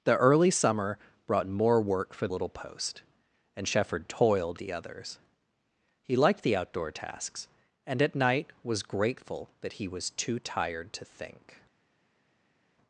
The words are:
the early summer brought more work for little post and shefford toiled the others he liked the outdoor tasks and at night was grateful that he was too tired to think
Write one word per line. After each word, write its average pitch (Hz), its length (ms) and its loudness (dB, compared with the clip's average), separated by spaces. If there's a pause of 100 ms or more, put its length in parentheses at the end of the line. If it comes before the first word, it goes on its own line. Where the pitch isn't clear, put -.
the 120 140 4
early 151 320 6
summer 107 480 0 (300)
brought 95 200 2
more 110 340 4
work 98 320 -2
for - 140 -4
little 90 220 -4
post - 520 -10 (540)
and 101 100 -6
shefford 87 420 0
toiled 92 500 2
the 95 160 -8
others - 460 -12 (840)
he 127 140 0
liked 156 260 4
the 113 140 2
outdoor 85 340 -4
tasks - 560 -12 (400)
and 135 160 0
at 147 120 2
night 131 340 2 (160)
was 110 180 -2
grateful 107 680 -4 (100)
that 98 140 -8
he 101 120 -6
was 90 240 -8
too - 280 -4
tired 85 560 -6
to - 100 -12
think - 560 -16 (1300)